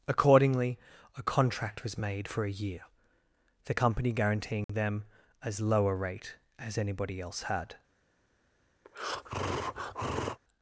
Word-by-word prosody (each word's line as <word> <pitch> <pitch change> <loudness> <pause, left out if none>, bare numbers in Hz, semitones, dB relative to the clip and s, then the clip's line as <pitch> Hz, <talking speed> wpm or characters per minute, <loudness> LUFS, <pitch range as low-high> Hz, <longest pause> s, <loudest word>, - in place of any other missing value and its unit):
Accordingly 135 -3 +7 0.4
a - - -9
contract 115 -5 +1
was 110 -3 -6
made 100 -2 -4
for 110 +2 -2
a 100 - -2
year, 100 -3 -6 0.8
the - - -2
company 120 +1 +3
guaranteeing 105 -1 0
them 105 -1 -1 0.4
as 110 -2 -4
low 110 -2 +4
a 95 - +2
rate 95 -1 -6 0.2
as 110 -1 -7
anybody 100 -3 -3
else 90 -2 -6
had. - - -4
105 Hz, 115 wpm, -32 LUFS, 100-115 Hz, 0.8 s, Accordingly